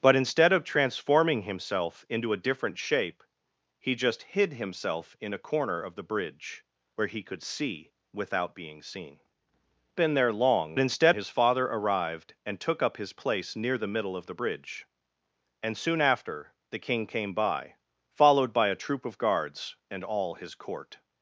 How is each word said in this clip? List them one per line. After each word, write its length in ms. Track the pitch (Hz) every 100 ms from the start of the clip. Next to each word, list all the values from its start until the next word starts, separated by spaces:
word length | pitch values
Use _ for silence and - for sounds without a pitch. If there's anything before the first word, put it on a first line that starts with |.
But 140 | 135
instead 360 | 135 127 - 170
of 120 | 185
transforming 800 | - 147 135 - - 147 165 127
himself 600 | 95 92 - 98 85 - -
into 240 | 117 113
a 40 | 101
different 400 | 127 135 110 90
shape, 460 | - 143 90 - _ _ _ _ _ _
he 160 | -
just 280 | 120 127 110
hid 300 | - 196 196
himself 640 | 123 101 87 101 82 - -
in 120 | 104
a 60 | 101
corner 420 | - 151 127 85
of 140 | 92
the 80 | 90
bridge, 640 | 82 107 85 - - - _ _ _
where 120 | - 104
he 160 | 110
could 200 | - 90
see 480 | - - 143 80 76 _ _
without 440 | 104 98 95 87
being 260 | - 80 76
seen. 380 | - 98 78 64 _ _ _ _ _ _ _ -
Been 160 | 160
there 200 | 143 123
long 460 | 107 131 107 78 123
instead 360 | 135 - 160
his 160 | 107 98
father 380 | - 120 127
arrived 680 | 127 113 104 98 82 82 - _
and 140 | - 98
took 220 | - 160
up 160 | 120 -
his 160 | 101
place 420 | - 139 104 87
near 220 | 110 120 127
the 100 | 104
middle 280 | 110 101
of 100 | 92
the 80 | -
bridge, 540 | 87 120 80 - - - _ _ _ _ _ _ _
and 140 | 113 110
soon 240 | 165 165
after 540 | 143 123 - 76 76 _ _
the 100 | 110
king 260 | - 120 107
came 280 | 117 104
by, 400 | 92 104 71 67 _ _ _ _
followed 420 | - 147 139 127
by 160 | 117 104
a 60 | 95
troop 300 | - 139 120
of 120 | -
guards 580 | 113 92 76 73 - - _
and 140 | 98
all 320 | 90 107 92 82
his 180 | 90
court. 440 | - - 82 76 - _ _